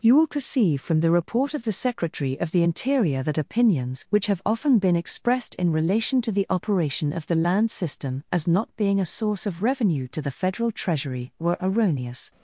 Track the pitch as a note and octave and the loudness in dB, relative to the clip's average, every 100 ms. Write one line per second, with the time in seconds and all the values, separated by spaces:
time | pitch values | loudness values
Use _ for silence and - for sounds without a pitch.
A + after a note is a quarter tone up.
0 | A3+ C#4 D#4+ D4 - C4+ F#3+ C#3 - D#3 | 6 4 4 0 -2 2 2 2 0 2
1 | E3 E3+ - A#3 C#4 C#4+ A3+ - B3+ - | 4 2 0 -2 -2 -2 -4 -2 -2 -2
2 | D#3+ - C3+ C3 E3 F3+ E3+ - C4 C#4 | -6 -2 -4 -2 0 2 2 0 -2 0
3 | F3+ C3 C#3 D3+ D3 A#3 A#3+ D3 B2 C3 | 2 0 -2 -2 -2 2 2 2 -2 -6
4 | - G#3 G3+ G3 - A3 D4 A#3 F#3 E3+ | -2 -2 0 -2 0 0 2 4 4 2
5 | - - - B3+ - - F3 D#3 E3 G#3+ | 0 -2 0 0 -2 -2 0 2 2 0
6 | - C4 A#3 G3 G3 F#3 - G3 D3+ - | 0 0 0 -2 0 -2 0 0 0 0
7 | D3 E3+ - E3 E3+ F#3+ A3+ - - - | -2 -4 -2 0 2 2 0 -2 -4 -4
8 | C3+ C3 - F3+ E3+ E3+ A#3+ - G3+ G3 | -6 -6 -4 -2 2 0 0 -2 0 2
9 | F#3 - G#3+ G3+ G3+ E3+ G#3+ C4+ G#3 D3 | 0 -2 -2 -2 -4 -2 -2 0 0 0
10 | B2+ - C#3+ - F#3 F#3+ A#3 - - D#3 | -2 -4 -6 -2 -4 -2 -4 -2 -2 -2
11 | C#3 B2+ B2 _ E3+ F3 F#3 G3+ G#3 C#3 | -2 -6 -8 _ -4 -2 -2 0 0 0
12 | B2 B2 - _ | -4 -8 -12 _